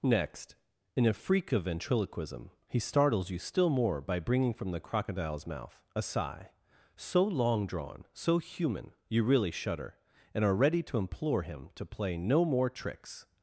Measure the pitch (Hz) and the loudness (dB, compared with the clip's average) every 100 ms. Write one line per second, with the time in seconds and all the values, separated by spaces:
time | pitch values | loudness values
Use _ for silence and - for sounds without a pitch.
0 | 139 110 78 - - - _ _ _ - | 4 4 2 -8 -18 -20 _ _ _ 2
1 | 117 104 - 190 - 113 87 82 - 120 | 2 2 2 0 2 0 0 -4 0 0
2 | 95 - 76 64 73 _ _ 123 - 147 | 0 -4 -6 -8 -12 _ _ -2 0 2
3 | 143 107 90 90 - - 180 131 113 73 | 4 2 0 -6 -2 2 2 4 2 0
4 | 69 90 82 127 127 110 95 85 - 110 | -2 -4 2 2 2 0 -4 -4 -2 -4
5 | 101 92 80 76 85 71 58 - _ 110 | -2 -4 -4 -4 -6 -8 -10 -18 _ -6
6 | - 120 76 - - _ _ _ _ - | -2 -4 -4 -8 -16 _ _ _ _ -18
7 | - 180 202 160 120 113 98 87 71 - | 0 2 2 2 2 2 0 -4 -6 -12
8 | - - - 170 - - 160 85 - _ | -16 -4 0 0 0 -2 -2 -2 -8 _
9 | _ 113 110 135 95 - 107 80 60 _ | _ 0 4 4 2 -2 -4 -4 -8 _
10 | _ _ _ - 107 95 143 170 - 120 | _ _ _ 0 2 4 4 2 -2 -2
11 | 92 - 156 113 80 73 62 - 82 - | -2 -4 0 0 -2 -8 -12 -12 -12 -4
12 | 98 85 92 147 175 127 127 - - - | -2 -2 2 2 4 2 0 -2 -10 -10
13 | - - - _ | -16 -18 -20 _